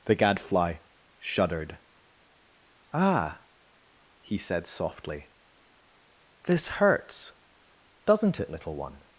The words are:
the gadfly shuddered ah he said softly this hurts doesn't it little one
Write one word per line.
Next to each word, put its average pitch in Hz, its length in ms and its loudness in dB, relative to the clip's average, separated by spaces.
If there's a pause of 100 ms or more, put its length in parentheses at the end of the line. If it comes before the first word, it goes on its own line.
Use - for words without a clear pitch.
the 107 100 4
gadfly 95 600 2 (420)
shuddered 82 600 -2 (1160)
ah 151 480 0 (760)
he - 180 -6
said 85 280 -2
softly - 640 -6 (1160)
this 175 240 2
hurts - 680 0 (720)
doesn't 208 340 2
it - 100 -6
little 80 260 -8
one 69 240 -10 (180)